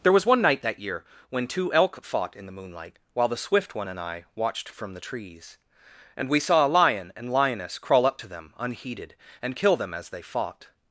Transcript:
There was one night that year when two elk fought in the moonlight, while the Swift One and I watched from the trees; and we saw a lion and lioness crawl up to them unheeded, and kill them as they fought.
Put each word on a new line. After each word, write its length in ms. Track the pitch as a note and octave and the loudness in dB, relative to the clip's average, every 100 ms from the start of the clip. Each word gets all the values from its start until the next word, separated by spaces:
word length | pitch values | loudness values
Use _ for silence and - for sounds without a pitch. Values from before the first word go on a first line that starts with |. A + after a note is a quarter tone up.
There 80 | F#3 | 6
was 140 | F#3+ | 4
one 160 | G3+ B3 | 6 4
night 220 | F3 C#3 | 4 2
that 160 | A2+ G#2 | -2 -4
year 260 | G2+ F2 _ - _ | -6 -6 _ -20 _
when 180 | B2+ B2 | -4 -4
two 240 | F#3 F#3 | -4 2
elk 300 | D#3+ F3+ - | 4 4 0
fought 320 | - A#2 F2+ | -4 -2 -2
in 120 | - G2 | -8 -14
the 40 | |
moonlight, 460 | F#2+ F#2+ E2+ E2 _ _ | -12 -12 -12 -14 _ _
while 140 | - A#2+ | 0 2
the 100 | A#2 | 2
Swift 380 | - G3+ G3 | 2 2 2
One 120 | G#2+ G2 | -6 -6
and 140 | F#2 | -6
I 240 | E2+ E2+ _ | -6 -8 _
watched 340 | - A2 - - | -2 -2 -2 -12
from 260 | - G#2 | -12 -10
the 80 | F#2 | -10
trees; 580 | - B2 G2 E2 - - _ _ _ - - | -10 -10 -10 -16 -20 -20 _ _ _ -20 -16
and 140 | - C3 | -8 -2
we 100 | D3 | -2
saw 260 | - E3 | 4 4
a 60 | C#3+ | 4
lion 400 | F3 D#3+ G#2 F2+ G#2 | 4 4 2 -8 -12
and 160 | B2 | -2
lioness 460 | B2+ C#3 A2 F2 - | 0 0 -2 -10 -12
crawl 280 | - C3+ B2+ | 2 4 4
up 100 | - | -2
to 100 | G#2 | -14
them 260 | F2 D#2+ - | -14 -16 -8
unheeded, 560 | A#2+ A2+ B2+ G#2+ - _ - - | -8 -8 -10 -10 -12 _ -20 -10
and 140 | B2+ | -10
kill 200 | C3 G3+ | 0 2
them 200 | D#3 G2 | 2 -2
as 160 | E2+ - | -6 -10
they 100 | F2+ | -14
fought. 480 | - B2 F#2+ - - _ _ | -8 -6 -6 -8 -20 _ _